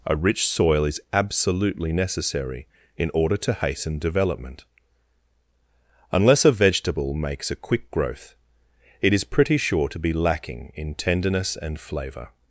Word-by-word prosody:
A - - +1
rich 95 +8 +2
soil 75 -2 +4
is 75 +1 -4
absolutely 100 -3 +1
necessary 70 -8 -3 0.3
in 85 -1 -2
order 80 +5 +1
to - - -1
hasten 80 -1 -4
development. 85 -6 -3 1.5
Unless 125 - +6
a 155 - +10
vegetable 95 - +1
makes 70 -2 -4
a - - -3
quick - - -4
growth - - -5 0.7
it 95 - +4
is 100 -1 +3
pretty 150 +5 +2
sure - - 0
to - - -10
be 80 0 -2
lacking 80 -7 -3
in 75 0 -8
tenderness 95 +3 0
and 80 -1 -8
flavor. 70 -5 -9
85 Hz, 140 wpm, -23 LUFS, 75-95 Hz, 1.5 s, a